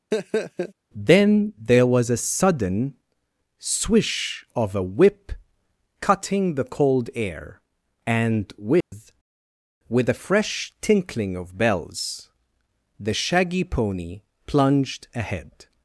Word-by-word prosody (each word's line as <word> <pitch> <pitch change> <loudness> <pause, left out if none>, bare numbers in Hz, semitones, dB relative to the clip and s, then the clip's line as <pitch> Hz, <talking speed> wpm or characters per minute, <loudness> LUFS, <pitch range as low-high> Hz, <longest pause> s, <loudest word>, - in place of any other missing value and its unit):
Then 205 - +5
there 120 +2 +5
was 125 -1 +2
a 120 - +2
sudden 120 - 0 0.6
swish - - 0
of 110 -4 -2
a 100 - -1
whip 195 - +3 0.7
cutting 195 -2 +1
the 130 -2 -2
cold 130 -4 0
air 100 -9 -8 0.4
and 115 -3 0
with 110 - -2 0.8
with 125 +1 +1
a - - +3
fresh 210 +3 -1
tinkling 120 - 0
of 90 +1 -12
bells 115 -5 -2 0.7
the 105 +1 -3
shaggy 180 - +1
pony 95 -4 -5 0.3
plunged 135 -2 +1
ahead. 115 -6 -8
120 Hz, 100 wpm, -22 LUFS, -, 0.8 s, Then